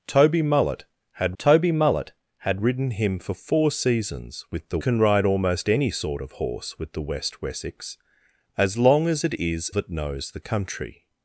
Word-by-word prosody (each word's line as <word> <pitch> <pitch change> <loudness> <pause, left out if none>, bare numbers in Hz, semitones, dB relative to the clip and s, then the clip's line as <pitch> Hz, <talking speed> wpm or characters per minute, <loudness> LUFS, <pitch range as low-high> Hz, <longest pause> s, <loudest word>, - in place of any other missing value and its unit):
Toby 150 +4 +5
Mullet 145 -2 +1 0.3
had 90 0 -2
toby 160 +4 +6
Mullet 155 -2 +1 0.3
had 95 +1 -2
ridden 125 +3 0
him 105 -4 -1
for 100 - -6
four 155 - +1
seasons 110 - -2
with - - -8
the - - -2
Can 120 -3 0
ride 105 -2 +5
almost 95 -1 +1
any 120 +4 +3
sort 70 -6 -4
of 65 - -11
horse - - -6
with 80 0 -9
the 80 - -6
West 75 - -5
Wessex - - -8 0.6
as 100 +3 +2
long 140 +7 +6
as 160 -1 0
it 165 - 0
is 85 0 -2
that 100 -3 -3
knows 75 -4 -5
the - - -11
country. 100 -4 -6
105 Hz, 175 wpm, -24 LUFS, 90-145 Hz, 0.6 s, toby